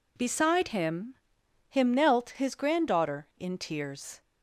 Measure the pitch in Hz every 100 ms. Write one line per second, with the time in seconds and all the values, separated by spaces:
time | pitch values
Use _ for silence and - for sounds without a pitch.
0 | _ - 247 - 311 349 359 208 160 170
1 | 233 - _ _ _ _ _ 269 247 247
2 | 311 247 247 - 269 - 285 339 302 175
3 | 156 143 - _ 180 185 - 156 143 139
4 | - - _ _